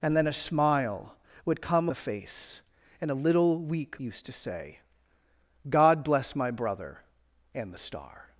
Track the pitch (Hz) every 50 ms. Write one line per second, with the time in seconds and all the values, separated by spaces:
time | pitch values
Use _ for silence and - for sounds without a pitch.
0 | - 156 151 160 156 151 139 - - - 160 151 147 151 147 139 131 110 101 90
1 | 98 - - _ _ _ - - _ 170 160 - - - 170 170 170 170 143 -
2 | - 131 104 104 95 - - - - - - - _ _ _ _ _ _ _ _
3 | 165 151 139 131 143 160 165 175 175 170 165 170 165 151 165 160 143 - - -
4 | 135 117 104 - - - 156 - - 110 92 85 73 73 - - _ _ _ _
5 | _ _ _ _ _ _ _ _ _ _ _ _ _ 139 139 151 156 160 165 156
6 | 135 151 147 135 123 - - 143 127 123 120 113 120 107 98 87 87 71 71 -
7 | _ _ _ _ _ _ _ _ _ _ _ 139 110 95 87 87 - - - 78
8 | 69 64 - - - - _